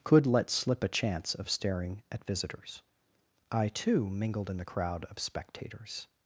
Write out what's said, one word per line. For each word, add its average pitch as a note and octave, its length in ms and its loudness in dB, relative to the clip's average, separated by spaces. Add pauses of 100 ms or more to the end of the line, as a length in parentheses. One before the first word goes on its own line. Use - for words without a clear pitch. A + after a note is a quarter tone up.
could D3+ 220 8
let B2 240 4
slip - 340 0
a G2+ 40 0
chance F#2 480 -2
of - 140 -8
staring F#2 600 -2
at - 140 -8
visitors. - 560 -6 (680)
I A2+ 160 2
too C3+ 420 0
mingled G2+ 400 -2
in F#2+ 80 -4
the F2+ 80 -4
crowd F2 400 -4
of - 140 -14
spectators. - 880 -10 (180)